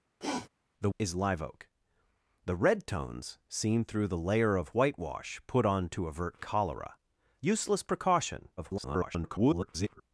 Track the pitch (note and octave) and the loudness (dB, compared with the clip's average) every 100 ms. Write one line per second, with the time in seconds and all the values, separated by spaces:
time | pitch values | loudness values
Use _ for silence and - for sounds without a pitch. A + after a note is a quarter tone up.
0 | _ _ - C4 - _ _ _ G2+ - | _ _ -4 -4 -6 _ _ _ -2 0
1 | G2+ F2+ G2 F2 C#2 - - _ _ _ | -2 0 0 0 -4 -10 -20 _ _ _
2 | _ _ _ _ - F2+ D3+ G#3+ - E2+ | _ _ _ _ -4 2 2 2 -2 -6
3 | B1+ A#1+ - - _ - A2 A2+ A2 G#2+ | -4 -8 -12 -16 _ -4 0 2 0 0
4 | G#2 F2 E2+ A2 A2 F#2+ D#2 A2+ C#3 - | 0 0 2 2 4 2 0 2 2 0
5 | D#2 B1+ - - - B2+ G#2+ G2 F2+ - | -8 -8 -10 -14 0 2 4 2 0 -4
6 | E2 D2+ F2 - - G#2+ F#2+ B1+ G1+ - | -4 -4 -6 -6 -2 0 0 -2 -10 -14
7 | _ _ _ _ D#3+ G#3+ - G3+ - F3+ | _ _ _ _ 0 0 0 -2 0 -2
8 | F#3+ F3 - - - - D#2+ G2 C2 D#2 | 2 2 0 -8 -10 -12 -6 -6 -2 -2
9 | - E2+ E2 F2 B2 E3+ - D#2+ G2+ - | 0 -2 -4 4 4 4 -2 -4 -4 -6
10 | _ | _